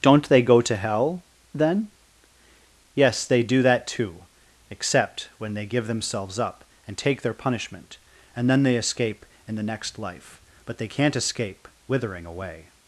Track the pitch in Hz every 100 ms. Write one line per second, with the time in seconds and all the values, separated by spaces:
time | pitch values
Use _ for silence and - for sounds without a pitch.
0 | 143 147 - 135 123 120 117 107 110 107
1 | 139 180 _ _ _ 143 156 190 214 _
2 | _ _ _ _ _ _ _ _ _ -
3 | 135 - - 123 113 131 127 123 - -
4 | 107 85 - _ _ _ _ - - 139
5 | 104 - - _ 107 104 107 120 110 113
6 | - 107 95 98 107 - - _ - 98
7 | 139 135 120 107 135 120 - 98 - -
8 | _ _ _ - 123 135 135 120 113 -
9 | 113 104 - _ - 110 107 110 - -
10 | 101 90 - - _ _ - - 107 -
11 | 147 131 - - 107 95 - _ - 131
12 | 117 90 82 85 95 80 80 _